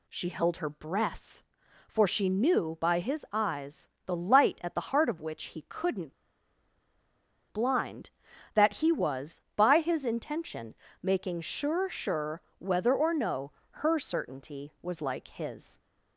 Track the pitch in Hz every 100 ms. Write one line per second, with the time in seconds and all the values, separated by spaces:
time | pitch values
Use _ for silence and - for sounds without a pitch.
0 | _ - 175 165 170 170 151 151 156 190
1 | 196 - - - _ _ _ - _ -
2 | 196 - 190 190 269 311 160 165 165 175
3 | 190 302 - 214 202 147 139 - - _
4 | - 170 175 262 247 - 175 - - 285
5 | 302 165 156 156 - 160 - - 349 214
6 | 156 _ _ _ _ _ _ _ _ _
7 | _ _ _ _ _ 208 247 254 127 110
8 | - _ _ - - - 208 - 320 294
9 | 165 131 151 - _ - 220 311 311 330
10 | 262 233 - 302 - 131 113 - - -
11 | 185 190 190 170 156 - 294 330 381 -
12 | - 160 151 160 _ _ 190 180 226 277
13 | 320 330 196 135 143 _ _ - 311 330
14 | - 170 - 135 - 143 147 _ 175 170
15 | 143 135 - - 151 113 - - _ _
16 | _